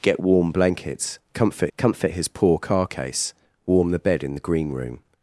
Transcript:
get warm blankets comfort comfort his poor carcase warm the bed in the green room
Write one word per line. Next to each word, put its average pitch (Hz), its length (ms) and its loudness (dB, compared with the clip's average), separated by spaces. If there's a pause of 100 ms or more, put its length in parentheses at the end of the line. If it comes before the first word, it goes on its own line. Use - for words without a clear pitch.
get 98 180 2
warm 92 320 4
blankets 90 680 -2 (140)
comfort - 440 0
comfort 101 360 0
his 87 160 -6
poor 85 300 2
carcase 90 760 -4 (320)
warm 90 260 2
the 87 80 -2
bed 85 240 0
in 69 120 -8
the 71 60 -8
green 80 320 -2
room 62 300 -8 (220)